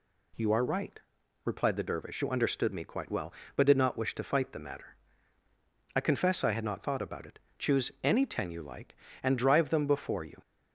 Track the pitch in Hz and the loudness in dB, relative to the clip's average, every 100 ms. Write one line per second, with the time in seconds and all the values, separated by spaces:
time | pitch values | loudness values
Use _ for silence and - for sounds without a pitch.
0 | _ _ _ - 110 110 123 185 - - | _ _ _ -4 2 2 2 -2 -6 -14
1 | _ _ _ _ - - 117 98 92 85 | _ _ _ _ -6 0 0 0 -2 -4
2 | - - 139 127 117 - 117 92 80 95 | -4 -4 -2 0 0 2 -2 -2 -6 -8
3 | - 101 78 - - - 139 135 131 - | -4 -4 -6 -12 -6 2 6 6 4 0
4 | 110 - 104 139 127 - 73 69 - - | -4 -6 -2 -2 -2 -8 -10 -12 -14 -20
5 | _ _ _ _ _ _ _ _ _ 135 | _ _ _ _ _ _ _ _ _ -2
6 | - 139 180 185 120 107 107 95 - 131 | 0 2 0 2 0 0 -2 -4 -4 -4
7 | 98 76 - - _ _ - 139 123 - | -4 -8 -14 -20 _ _ 2 2 2 -2
8 | 139 220 269 - 90 85 73 65 - - | 0 2 0 -2 -4 -6 -8 -12 -14 -20
9 | - - 131 127 131 151 147 160 143 143 | -20 -4 0 2 6 4 4 0 2 0
10 | - 101 80 - _ _ _ | 0 -4 -4 -12 _ _ _